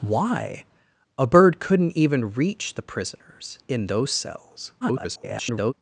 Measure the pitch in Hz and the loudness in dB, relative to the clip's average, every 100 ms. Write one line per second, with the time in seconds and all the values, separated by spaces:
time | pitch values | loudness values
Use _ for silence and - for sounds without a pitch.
0 | 104 107 220 233 104 - - _ _ _ | 0 0 0 -2 -4 -12 -18 _ _ _
1 | _ - 127 175 190 160 - 190 170 160 | _ -2 6 8 8 4 0 2 2 2
2 | 151 139 110 110 170 - - - - - | 2 2 -2 -2 -2 -2 -10 -10 -10 -8
3 | 92 - - - - - - 127 98 107 | -8 -12 -20 -20 -20 -20 -6 -4 0 0
4 | 135 - - - - - - _ 254 - | 0 -4 -6 -12 -18 -20 -20 _ -2 -2
5 | 143 - - - - 110 107 - | -4 -10 -10 -8 -4 -2 -2 -2